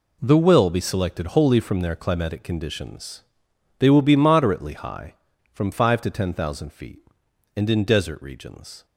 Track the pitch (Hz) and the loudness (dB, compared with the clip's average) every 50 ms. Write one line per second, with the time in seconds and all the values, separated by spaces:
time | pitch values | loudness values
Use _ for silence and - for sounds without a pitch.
0 | _ _ _ _ - 117 147 160 165 185 180 139 98 87 82 90 - - - 92 | _ _ _ _ 2 4 4 6 6 6 6 6 6 4 0 -2 -4 -4 -4 -4
1 | 92 85 - - 85 85 - 156 156 139 123 113 - - 107 90 87 85 82 - | -4 -4 -4 -8 -10 -2 0 2 4 4 4 2 2 0 -4 -4 -2 -4 -6 -6
2 | - 101 90 87 85 80 80 - - - 87 80 80 73 - - 71 53 - - | -4 -4 -4 -4 -4 -6 -6 -10 -10 -8 -8 -8 -8 -10 -10 -10 -12 -14 -14 -16
3 | - - - - _ _ _ _ _ _ _ _ _ _ _ _ 127 135 143 147 | -18 -18 -18 -20 _ _ _ _ _ _ _ _ _ _ _ _ 4 6 6 6
4 | 131 143 147 139 147 156 160 160 139 104 87 - 71 76 73 - - 60 50 50 | 6 4 4 4 4 4 4 4 2 0 -2 -4 -8 -14 -14 -12 -14 -12 -12 -12
5 | - - _ _ _ _ _ _ _ _ _ - 107 98 - - 120 117 120 113 | -16 -18 _ _ _ _ _ _ _ _ _ -6 -6 -6 -2 0 0 0 0 0
6 | - 104 - - 101 90 82 - 82 76 73 - 78 73 _ _ 69 58 - - | -2 -8 -6 -4 -6 -4 -4 -6 -6 -6 -8 -10 -14 -16 _ _ -18 -18 -18 -20
7 | _ _ _ _ _ _ _ _ _ _ _ 104 104 107 113 107 98 98 113 104 | _ _ _ _ _ _ _ _ _ _ _ -4 -2 0 0 0 2 2 2 2
8 | 87 82 76 - - 69 65 62 - 60 50 - - - - - _ _ _ | 2 -2 -10 -12 -14 -16 -16 -16 -18 -20 -20 -20 -20 -20 -20 -20 _ _ _